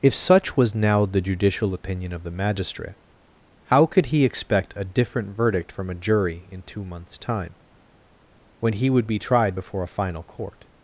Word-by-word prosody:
If 135 - +5
such 185 -3 +5
was 120 -5 +4
now 105 -1 +3
the 95 0 0
judicial 95 +2 0
opinion 90 -1 -8
of 85 -1 -9
the 85 - -9
magistrate, 95 0 -4 0.7
how 140 +5 +6
could 185 +3 +2
he 150 -3 +3
expect 105 -5 -1
a 100 - -5
different 105 +2 -2
verdict 100 -4 -1
from 95 -1 -8
a - - -7
jury 90 -2 -1
in 95 -1 -14
two 100 +5 -11
months' 85 -1 -14
time, - - -6 1.0
when 115 -1 0
he 125 +6 0
would 125 -3 +3
be 110 -1 -2
tried 115 -6 +2
before 95 +1 -7
a 90 - -10
final 90 -5 -3
court? 85 - -13
100 Hz, 185 wpm, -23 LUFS, 90-115 Hz, 1.0 s, how